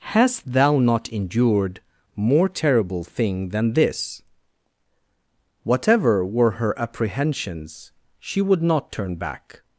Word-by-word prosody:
Hast 230 Hz, -, +1 dB
thou 140 Hz, +3 st, +4 dB
not 120 Hz, -3 st, +2 dB
endured 100 Hz, -1 st, 0 dB, 0.4 s
more 140 Hz, -, +3 dB
terrible 115 Hz, -, 0 dB
thing 95 Hz, 0 st, -3 dB
than 110 Hz, +4 st, -1 dB
this?" -, -, 0 dB, 1.4 s
Whatever 125 Hz, -, +3 dB
were 115 Hz, +4 st, +2 dB
her 110 Hz, -1 st, -3 dB
apprehensions, 115 Hz, -, -5 dB, 0.3 s
she 195 Hz, -, -3 dB
would 195 Hz, -3 st, +2 dB
not 165 Hz, -3 st, 0 dB
turn 95 Hz, -4 st, -5 dB
back. -, -, -10 dB
115 Hz, 110 wpm, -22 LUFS, 100-145 Hz, 1.4 s, thou